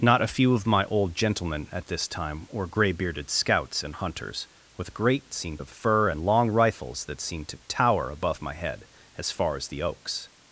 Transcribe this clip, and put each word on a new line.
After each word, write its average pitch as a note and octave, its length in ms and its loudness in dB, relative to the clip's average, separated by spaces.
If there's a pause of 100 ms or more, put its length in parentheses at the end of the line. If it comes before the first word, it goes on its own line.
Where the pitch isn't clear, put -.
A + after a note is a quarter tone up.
Not A#2+ 200 6
a A2+ 40 0
few B2+ 280 4
of G2+ 100 -2
my G2+ 200 4
old G2+ 280 0
gentlemen E2+ 580 -2
at F2 140 -6
this - 220 -6
time D#2+ 420 -8
were G2+ 160 -4
gray G2 260 2
bearded E2 380 -4
scouts - 540 0
and D2 100 -8
hunters, - 540 -8 (280)
with - 200 -8
great C3 360 2
seemed D2+ 300 -8
of C#2 100 -10
fur G#2+ 400 2
and D#2 140 0
long A2 280 4
rifles G#2 580 2
that D2 120 -8
seemed D#2+ 300 -8
to - 180 -12
tower G2+ 420 2
above D#2 320 -4
my C#2+ 120 -8
head D#2 340 -8 (300)
as - 120 -6
far D#2+ 280 -2
as C2+ 100 -8
the C#2+ 160 -6
oaks. - 460 -6 (220)